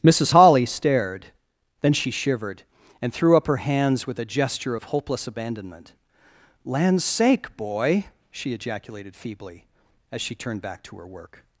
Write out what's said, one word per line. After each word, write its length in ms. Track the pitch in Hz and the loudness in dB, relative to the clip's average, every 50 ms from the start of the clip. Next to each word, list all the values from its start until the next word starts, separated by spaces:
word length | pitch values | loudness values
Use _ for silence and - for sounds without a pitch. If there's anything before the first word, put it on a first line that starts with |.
| - | 6
Missus 280 | 165 160 - 151 - | 6 6 6 0 4
Holly 360 | 151 170 185 180 147 131 120 | 8 8 10 10 8 6 2
stared. 600 | 117 - - - 147 139 123 101 95 92 95 - - _ _ _ _ _ _ _ _ _ _ | 0 -4 -2 0 0 0 2 0 -2 -8 -12 -16 -20 _ _ _ _ _ _ _ _ _ _
Then 120 | - 143 | 2 2
she 180 | 147 - - 135 | 2 2 -2 -4
shivered 520 | 113 - - 143 131 113 110 101 95 - - _ _ _ _ - _ _ | -6 -4 -2 -2 -2 -2 -4 -10 -12 -12 -20 _ _ _ _ -20 _ _
and 120 | - 120 | -6 -6
threw 240 | - - 165 165 170 | -2 2 4 6 6
up 100 | 156 - | 6 6
her 100 | - 143 | 2 -4
hands 500 | 113 107 143 139 139 139 139 131 120 - | -2 -2 -2 0 2 2 2 0 0 -2
with 120 | - 120 120 | -6 -8 -8
a 60 | 117 | -8
gesture 500 | 110 - 139 139 127 - - - 131 120 | -4 -2 -2 -2 -2 -4 -6 -6 -6 -6
of 100 | 110 - | -6 -6
hopeless 420 | - - 147 139 - 135 - - | -4 -4 -4 -2 -4 -6 -6 -6
abandonment. 680 | 127 107 117 113 117 113 110 98 92 85 82 76 - _ _ _ _ _ _ _ _ _ _ _ _ _ _ _ | -10 -8 -8 -8 -8 -8 -8 -10 -14 -16 -16 -20 -20 _ _ _ _ _ _ _ _ _ _ _ _ _ _ _
"Land's 380 | - 127 139 170 185 185 180 - | -6 -2 0 2 2 2 2 0
sake, 520 | - - - 226 254 269 - - - _ | -2 0 2 4 4 2 2 -2 -14 _
boy!" 480 | - 107 104 104 104 117 143 175 202 196 - _ _ _ _ | -10 -10 -8 -4 -2 0 2 0 0 -2 -6 _ _ _ _
she 220 | - - - 135 | -16 -8 -6 -6
ejaculated 640 | 120 104 - 120 110 101 - - 110 104 98 98 92 | -6 -6 -6 -8 -8 -8 -10 -12 -16 -14 -14 -16 -18
feebly, 480 | - - 117 104 - 104 92 87 85 _ _ _ _ _ _ _ _ _ _ | -12 -12 -12 -10 -10 -14 -16 -16 -18 _ _ _ _ _ _ _ _ _ _
as 80 | 131 120 | -8 -8
she 140 | - - 117 | -8 -8 -8
turned 260 | _ - 123 113 101 | _ -8 -8 -8 -6
back 220 | 92 98 90 - | -8 -10 -12 -12
to 160 | - - - 92 | -16 -20 -18 -18
her 80 | 85 | -18
work. 400 | 92 95 87 85 - - - _ _ _ _ | -16 -16 -18 -18 -20 -20 -20 _ _ _ _